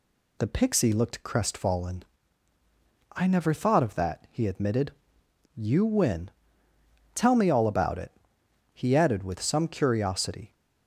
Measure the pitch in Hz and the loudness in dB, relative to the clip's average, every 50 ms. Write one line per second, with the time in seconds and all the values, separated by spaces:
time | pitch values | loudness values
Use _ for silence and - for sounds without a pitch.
0 | _ _ _ _ _ _ _ _ 117 101 - - 247 254 - - - 117 104 107 | _ _ _ _ _ _ _ _ -4 -4 0 -2 0 0 0 0 2 2 2 2
1 | 117 - - - _ - - 117 107 - - - - 104 90 90 87 90 90 90 | 0 -2 -4 -14 _ -4 -4 -2 -2 -2 -6 -4 -4 -2 -2 -2 -4 -8 -8 -10
2 | - _ _ _ _ _ _ _ _ _ _ _ _ _ _ _ _ _ _ _ | -12 _ _ _ _ _ _ _ _ _ _ _ _ _ _ _ _ _ _ _
3 | _ _ - - 175 185 190 180 156 160 151 - - 208 220 175 131 104 - - | _ _ -6 -2 0 2 2 2 2 0 -2 0 0 2 2 4 2 0 -2 -2
4 | 87 82 85 - - _ _ - 113 101 92 - 98 101 107 123 143 - - _ | -2 -2 -4 -8 -16 _ _ -4 -2 -2 -2 -2 -2 0 0 0 -2 -2 -8 _
5 | _ _ _ _ _ _ _ _ _ _ _ 120 107 104 127 175 214 226 214 208 | _ _ _ _ _ _ _ _ _ _ _ -8 -2 0 2 2 2 2 2 2
6 | 180 123 92 78 90 - _ _ _ _ _ _ _ _ _ _ _ _ _ _ | 2 0 0 -4 -8 -12 _ _ _ _ _ _ _ _ _ _ _ _ _ _
7 | _ _ _ - - 247 254 240 208 180 147 120 110 107 98 98 87 - 82 87 | _ _ _ 2 2 4 4 4 4 4 4 4 2 2 2 0 0 0 -2 -6
8 | 90 - _ _ _ _ _ _ _ _ _ _ _ _ _ - - 123 131 147 | -10 -14 _ _ _ _ _ _ _ _ _ _ _ _ _ -4 0 2 4 4
9 | 170 147 110 92 95 92 92 - - - - 151 165 156 - - 151 131 117 110 | 4 2 0 -2 -2 -6 -8 -6 -4 -2 -2 -2 -2 -2 -2 0 0 2 2 2
10 | 101 95 98 - - - - - - - _ _ _ _ _ _ _ | 0 -2 -2 -4 -6 -6 -8 -12 -16 -18 _ _ _ _ _ _ _